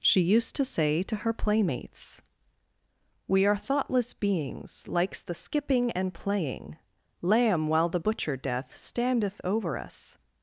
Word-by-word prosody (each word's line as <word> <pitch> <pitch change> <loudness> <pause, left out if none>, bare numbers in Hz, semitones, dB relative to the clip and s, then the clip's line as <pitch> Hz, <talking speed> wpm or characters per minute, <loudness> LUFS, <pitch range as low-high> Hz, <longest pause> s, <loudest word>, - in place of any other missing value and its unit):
She 185 - +6
used 215 +7 +3
to 275 - +2
say 160 - +1
to 215 +2 -3
her 225 +2 0
playmates,' 210 - -2 1.1
We 190 0 +4
are 205 +1 +4
thoughtless 250 +2 0
beings 185 -10 -3
likes 175 +2 0
the 175 - -6
skipping 250 - +1
and 185 -1 -2
playing 170 - -4 0.4
lamb 195 -4 +3
while 160 +2 +3
the 175 +1 -1
butcher 170 -6 -1
Death 130 0 -5
standeth 240 -5 0
over 190 -4 -1
us.' - - -9
195 Hz, 140 wpm, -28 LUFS, 165-225 Hz, 1.1 s, She